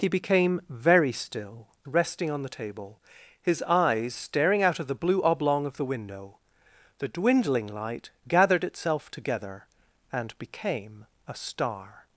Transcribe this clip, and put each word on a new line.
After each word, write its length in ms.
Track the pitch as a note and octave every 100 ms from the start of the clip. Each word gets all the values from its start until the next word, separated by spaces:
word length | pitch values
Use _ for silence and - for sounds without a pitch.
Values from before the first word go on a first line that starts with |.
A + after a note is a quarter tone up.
He 60 | F#3+
became 540 | F3+ - F#3+ F3+ F3+ -
very 440 | A#2+ C#3+ F3 C#3+
still, 560 | - - A2 G2+ A2+ A2+ _ C#3
resting 440 | D#3 E3 - E3
on 100 | D3
the 80 | C3+
table, 480 | - A2 G#2 G2+ G#2+ _ - - _
his 240 | - D#3+ -
eyes 480 | F3 D#3+ A2 A#2+
staring 480 | - - D3 D#3+ G#3
out 160 | F#3+ D#3+
of 80 | C3+
the 80 |
blue 260 | C3+ F3 F#3+
oblong 460 | E3 D#3+ D3 C#3+ C#3+
of 100 | -
the 80 |
window. 520 | C3 B2+ G#2 G2 G2 G2+ _ _ _ _ _ _
The 120 | C3
dwindling 580 | - G#3+ C4 F3+ B2+ G#2
light 420 | G#2 A2 A#2 - _ B2
gathered 360 | E3+ F#3 F3+
itself 480 | F3+ - E3+ D#3 -
together 560 | - A#2 A2+ G2+ G2 _ _ _ _ _
and 220 | C3 A2+ -
became 680 | - - G#3 C3 G#2+ G#2+ A2 _ -
a 80 |
star. 720 | - - - C3 G2+ F#2+ G2+ _